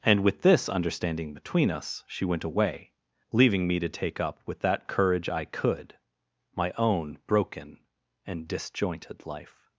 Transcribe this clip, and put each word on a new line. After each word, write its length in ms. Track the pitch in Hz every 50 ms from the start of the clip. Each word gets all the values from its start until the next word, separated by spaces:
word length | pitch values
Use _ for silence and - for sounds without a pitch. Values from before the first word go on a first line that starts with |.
| -
And 200 | 117 104 101 98
with 180 | 101 98 -
this 260 | - 185 185 - -
understanding 640 | - 95 95 82 85 - - - 85 80 80 80 76 73
between 360 | 73 _ - - 175 151 101
us 340 | 80 76 - - - - _
she 180 | _ - - -
went 180 | 87 87 82 -
away, 480 | 82 76 101 107 90 71 - - _ _ _ _ _ _ _ _ _
leaving 360 | - 110 131 123 101 95 90
me 120 | 87 87 87
to 100 | 82 80
take 300 | - - 95 85 - -
up, 200 | 85 78 - _ _
with 140 | - 85 _
that 280 | - 95 95 - _
courage 420 | - - - 98 92 90 90 85 -
I 160 | 90 82 76
could, 500 | - - - - 123 92 76 - - - _ _ _ _ _ _ _ _ _ _ _ _
my 160 | - 90 - -
own 420 | - 117 113 101 87 80 73 78 - _
broken 520 | - 107 104 98 - - - 71 73 76 _ _ _ _ _ _ _ _ _ _
and 220 | - 92 85 80
disjointed 800 | 82 98 90 - - _ - 104 92 85 78 - - - - -
life. 420 | - - 76 76 - _ _ _ _ _